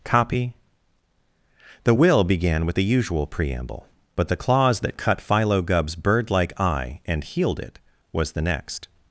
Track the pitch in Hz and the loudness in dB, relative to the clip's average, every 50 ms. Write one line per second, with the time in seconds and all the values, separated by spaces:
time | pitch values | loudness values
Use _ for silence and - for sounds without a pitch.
0 | _ - - 120 117 - 131 123 123 123 - _ _ _ _ _ _ _ _ _ | _ 2 2 2 2 2 -2 -4 -4 -4 -8 _ _ _ _ _ _ _ _ _
1 | _ _ _ _ _ _ _ _ _ _ _ _ - - - _ _ 120 117 113 | _ _ _ _ _ _ _ _ _ _ _ _ -20 -20 -20 _ _ 2 4 6
2 | 160 185 160 113 92 87 98 85 87 87 80 78 82 82 85 98 98 101 123 127 | 6 6 6 4 4 4 2 2 2 0 2 2 0 0 0 0 0 2 2 0
3 | 113 - 87 78 73 - - - 80 69 65 62 62 60 53 - - _ _ _ | 0 0 -2 -2 -2 -4 -2 -4 -2 -2 -2 -6 -8 -10 -10 -14 -14 _ _ _
4 | _ _ _ - 87 - - - - - 127 135 135 127 117 - - - - - | _ _ _ -4 -2 -2 -2 -2 0 0 2 4 4 2 2 0 -4 -6 -6 -4
5 | - 113 98 - - - 104 107 110 104 101 95 87 87 92 85 78 76 85 85 | -2 -2 -2 -2 0 0 0 0 2 2 0 0 0 2 0 0 0 -2 -6 -4
6 | - 98 107 117 113 107 95 92 90 85 - - 98 90 78 69 64 62 73 - | 0 0 0 0 0 0 0 0 0 -2 -2 -2 -2 0 0 -2 -4 -8 -10 -12
7 | _ - 82 78 - - - 170 180 123 80 - - - _ - _ _ _ _ | _ -4 -4 -4 -4 -6 -4 -2 -2 0 -2 -4 -8 -12 _ -20 _ _ _ _
8 | _ _ - 85 78 - - 80 78 87 82 - - - - - - _ _ _ | _ _ -4 -4 -4 -2 -2 -4 -2 -2 -2 -4 -6 -12 -14 -14 -14 _ _ _
9 | _ _ | _ _